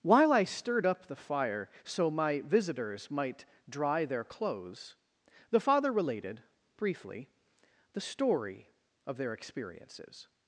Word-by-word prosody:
While 270 - +8
I 215 -5 +7
stirred 240 +3 -1
up 185 0 +1
the 140 - -10
fire 130 -9 -3
so 170 -3 +1
my 155 -2 +1
visitors 165 - 0
might 140 -3 -4 0.2
dry 150 +2 0
their 130 -5 -3
clothes, 100 - -7 0.6
the 230 - +7
father 280 +3 +4
related, 120 - -2 0.3
briefly, 200 -4 -5 0.6
the - - -5
story 105 - -1 0.4
of - - -7
their - - -3
experiences. - - -12
160 Hz, 125 wpm, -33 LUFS, 135-215 Hz, 0.6 s, While